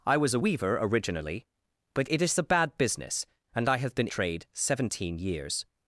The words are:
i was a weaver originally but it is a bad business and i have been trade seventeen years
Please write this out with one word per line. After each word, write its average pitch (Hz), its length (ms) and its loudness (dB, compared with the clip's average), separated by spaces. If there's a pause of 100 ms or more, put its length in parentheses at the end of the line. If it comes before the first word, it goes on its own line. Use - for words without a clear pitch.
i 139 120 4
was 143 160 2
a 123 60 2
weaver 120 440 2
originally 98 640 0 (500)
but 135 160 -2
it 156 120 2
is 175 160 2
a 180 40 0
bad 165 360 2
business - 480 -2 (280)
and 120 140 0
i 131 100 2
have 127 160 -4
been 117 140 0
trade 87 460 -2
seventeen 104 640 -2
years 82 480 -4 (220)